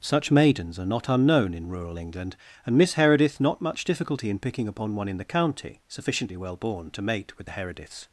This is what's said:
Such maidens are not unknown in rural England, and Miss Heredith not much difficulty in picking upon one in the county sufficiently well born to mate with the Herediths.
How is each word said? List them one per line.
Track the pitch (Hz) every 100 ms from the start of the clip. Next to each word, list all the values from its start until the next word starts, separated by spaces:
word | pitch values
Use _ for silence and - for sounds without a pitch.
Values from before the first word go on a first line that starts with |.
Such | - 147 -
maidens | 143 151 - 85 85
are |
not | 92 113 -
unknown | 127 135 160 95
in | 85 85
rural | 90 85
England, | 85 85 85 92 - - -
and | -
Miss | 123 180
Heredith | - 151 147 147 -
not | 139 -
much | 160 -
difficulty | - 170 170 139 110
in | 101
picking | 127 120 107
upon | 101 110
one | 104 101
in | 92
the |
county | - 170 165 139 - - _
sufficiently | - - - 107
well | 90 92
born | 90 113 95 80
to | -
mate | 101 110 98 -
with |
the | 98
Herediths. | - 92 87 90 - -